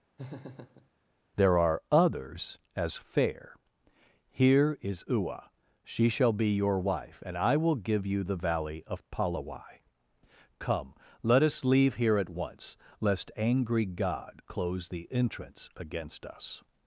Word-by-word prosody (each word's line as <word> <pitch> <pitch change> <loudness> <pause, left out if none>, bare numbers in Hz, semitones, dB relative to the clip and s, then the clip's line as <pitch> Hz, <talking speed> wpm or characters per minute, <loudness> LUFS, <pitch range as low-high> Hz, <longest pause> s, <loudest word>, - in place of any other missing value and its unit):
There 95 -3 +5
are 85 -1 +3
others 155 - +2 0.2
as - - -2
fair. - - -2 0.7
Here 140 +3 +5
is 100 -2 -6
Ua; - - -2 0.3
she 115 - +1
shall 120 0 +3
be 105 -1 +1
your 100 -1 +1
wife, 90 -3 -4
and 90 -1 -7
I 105 +11 +3
will 160 0 +2
give 105 -4 -1
you 100 0 -1
the 95 +1 -3
valley 80 -2 -3
of - - -9
Palawai. - - -5 0.8
Come, 65 - -2 0.3
let 120 +5 +6
us 155 -3 +2
leave 135 0 +5
here 110 -3 +3
at 95 - -2
once, - - -8 0.2
lest 100 -3 0
angry 115 -1 +1
god 95 0 -5
close 90 0 -4
the 85 -1 -9
entrance 125 -3 -3
against 80 0 -9
us!" - - -11
100 Hz, 130 wpm, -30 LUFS, 90-125 Hz, 0.8 s, let